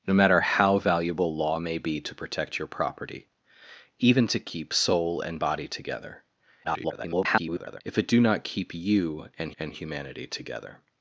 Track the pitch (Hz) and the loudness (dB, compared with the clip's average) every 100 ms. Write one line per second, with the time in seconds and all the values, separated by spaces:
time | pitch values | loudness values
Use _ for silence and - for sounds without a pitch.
0 | - 95 95 90 - - 98 101 95 87 | 4 6 8 6 4 4 4 4 2 2
1 | 85 82 85 78 78 80 85 82 80 76 | 0 0 -2 0 0 0 -2 -4 -4 -4
2 | - - - - 76 - 78 - 73 - | -6 -12 -8 -6 -6 -6 -8 -4 -4 -4
3 | 67 - _ _ _ _ - - _ _ | -12 -12 _ _ _ _ -20 -20 _ _
4 | 123 127 117 - - 85 78 - - 90 | 6 6 4 0 -4 -10 -4 0 2 2
5 | 85 85 - 82 78 76 71 - - 64 | 0 -2 -4 -2 -2 -2 -6 -10 -8 -8
6 | 104 - _ _ _ _ - - 80 - | -10 -18 _ _ _ _ -6 -4 -6 -6
7 | 85 87 95 - 80 85 - - - - | -4 -2 2 0 0 -6 -8 -12 -4 -2
8 | 101 117 117 104 - - 90 85 92 104 | 4 4 6 2 -2 -6 -6 -6 2 2
9 | 85 76 60 - 78 - 78 - 78 73 | 2 -4 -12 -8 -8 -6 -10 -8 -8 -8
10 | 69 65 - - 67 58 50 - _ _ | -8 -12 -10 -10 -10 -10 -12 -18 _ _